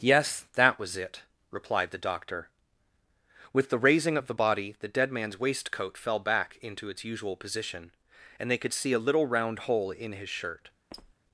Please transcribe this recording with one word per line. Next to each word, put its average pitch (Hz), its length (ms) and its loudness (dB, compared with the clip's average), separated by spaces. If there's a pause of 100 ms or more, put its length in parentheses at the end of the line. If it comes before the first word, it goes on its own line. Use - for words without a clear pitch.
"Yes, 139 520 4
that 127 260 6
was 92 180 -6
it," - 240 -8 (300)
replied 101 400 -2
the 95 120 -10
doctor. 87 460 -6 (1040)
With 135 160 4
the 123 80 0
raising 151 400 4
of 131 120 -4
the 120 60 -6
body 104 460 0
the - 80 -10
dead 131 240 0
man's 110 300 -6
waistcoat 127 580 -4
fell 110 220 -2
back 101 420 -2
into 107 260 -12
its 95 140 -12
usual 107 340 -6
position, 92 540 -10 (480)
and 120 120 -6
they 120 80 2
could 120 160 -4
see - 180 0
a 113 120 2
little 147 200 4
round 113 360 0
hole 104 320 0
in 113 200 -8
his 98 160 -10
shirt. - 400 -10 (680)